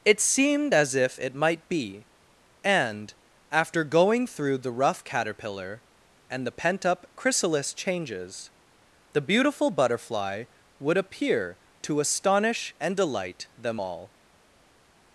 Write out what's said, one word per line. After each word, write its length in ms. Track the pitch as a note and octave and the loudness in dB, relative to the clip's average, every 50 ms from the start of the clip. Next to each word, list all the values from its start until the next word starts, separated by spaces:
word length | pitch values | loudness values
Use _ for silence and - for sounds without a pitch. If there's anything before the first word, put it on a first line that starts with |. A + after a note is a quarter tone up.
| _ | _
It 160 | G#3 G#3+ - | 4 4 4
seemed 560 | - - - C4+ C4+ C#4+ D4 C#4+ D4 C#4+ | 4 0 4 4 4 4 4 2 2 4
as 220 | G#3+ D3+ D3+ B2+ C3 | 4 4 4 4 2
if 240 | C3+ B2+ B2+ - | 0 0 0 0
it 160 | - C3 C3 B2+ | -6 -8 -8 -4
might 340 | C#3 D3+ E3 E3+ E3 - _ | 0 0 0 0 -2 -4 _
be; 380 | F3+ D#3+ A#2+ G2 F#2+ G#2 A2+ _ _ _ _ _ _ _ _ _ _ _ - | -4 -2 -2 -4 -8 -12 -18 _ _ _ _ _ _ _ _ _ _ _ 0
and, 520 | G3 G3 F3 C3+ A2+ G#2 G#2 G#2 G2+ - _ _ _ _ _ _ _ | 2 2 2 2 0 -4 -8 -10 -12 -16 _ _ _ _ _ _ _
after 340 | D3 D#3+ E3 - - E3+ D#3 | 0 0 2 2 0 -2 -2
going 440 | C#3 C3+ E3 F3+ G3+ A3+ B3 B3+ | 4 6 6 6 6 4 2 0
through 320 | A#3 - - D3 C#3 C3+ B2+ | -4 -4 -4 0 0 0 0
the 120 | B2 C3 | -2 -6
rough 320 | A#2 A#2+ C3+ D#3 F3+ - - | 0 2 2 2 2 0 -10
caterpillar 760 | - - B2 A2+ G#2+ G#2 - - G#2+ G2 G2 F#2 F#2 G#2 A#2 _ _ _ _ _ _ _ _ _ _ | -4 -4 -2 -2 -2 -6 -8 -10 -8 -8 -8 -8 -10 -12 -14 _ _ _ _ _ _ _ _ _ _
and 160 | B2 C3 B2+ | -8 -6 -6
the 60 | A#2 | -6
pent 340 | - - - E3+ F#3 F#3+ - | -6 -2 -2 0 0 2 0
up 220 | F3+ F3+ - - - _ | 0 0 0 -4 -20 _
chrysalis 580 | - - C4 B3+ - - F3+ D#3+ C#3+ C#3 - - | -2 -2 0 0 2 0 0 0 0 -2 -4 -10
changes, 760 | - - G3 F3+ F3 E3 B2 G#2+ F2+ F2+ F2+ - - - - _ _ _ _ _ _ _ _ _ _ _ _ - | -6 -4 -4 -2 -2 -4 -6 -8 -8 -8 -10 -12 -16 -18 -18 _ _ _ _ _ _ _ _ _ _ _ _ -4
the 80 | D3 | -2
beautiful 500 | C#3 B2 G3 A#3+ C4+ D4 C#4 - D4+ C#4+ | 0 2 2 4 4 2 2 2 -2 0
butterfly 720 | F#3 D3+ C3 A#2 A#2 A2+ - - A#2 G#2 G2 G2 G2 G#2+ B2 _ _ _ _ _ _ | 2 2 2 2 2 -2 -4 -6 -6 -4 -4 -4 -6 -8 -10 _ _ _ _ _ _
would 200 | _ C3+ D3 F3 | _ -2 0 0
appear 600 | F#3+ F#3 - - - C#4+ C#4 F3+ A#2 F#2 F2 F2+ _ _ _ _ _ | 0 -2 -4 -6 -4 0 0 0 0 0 -4 -8 _ _ _ _ _
to 180 | - - D3+ D3 | -6 -2 0 0
astonish 760 | D3 - - - - G3 G3 G3+ G#3 A3+ A#3 - - - - _ | 0 0 -2 0 2 2 4 4 2 0 -2 -4 -8 -10 -8 _
and 160 | C#3+ E3+ G3 | -4 -2 0
delight 520 | F#3 F#3+ D#3 A#2+ G2+ F#2 F#2 F2+ - - - _ | 0 0 0 0 -4 -4 -6 -10 -12 -18 -18 _
them 240 | - A#2 A#2+ A2+ G#2+ | -6 -6 -4 -4 -2
all. 360 | F#2+ F#2 F2 E2+ F2+ - _ _ _ _ _ _ _ _ _ _ _ _ _ _ _ _ _ _ _ _ | -4 -6 -6 -10 -14 -18 _ _ _ _ _ _ _ _ _ _ _ _ _ _ _ _ _ _ _ _